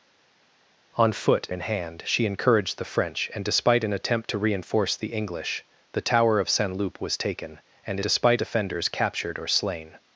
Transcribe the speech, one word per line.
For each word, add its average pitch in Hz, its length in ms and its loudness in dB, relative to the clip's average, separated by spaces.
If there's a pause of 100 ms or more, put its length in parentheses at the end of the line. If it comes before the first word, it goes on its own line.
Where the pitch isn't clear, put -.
(960)
On 113 160 6
foot - 400 2
in 90 80 -4
hand 87 460 -4
she - 180 0
encouraged 107 540 2
the 92 80 -6
French, - 480 -2
and 101 100 -6
despite 120 400 2
an 104 80 0
attempt 113 380 -2
to 110 80 -2
reinforce 101 580 0
the - 160 -6
English, 95 540 -4 (260)
the 104 100 -2
tower 113 380 4
of 92 80 0
Saint 95 280 0
Loup 98 260 -2
was 90 160 -2
taken, 82 420 -6 (260)
and 98 160 -4
despite 120 400 2
defenders 90 500 -2
captured 85 520 -2
or 82 80 -6
slain. 82 500 -4 (180)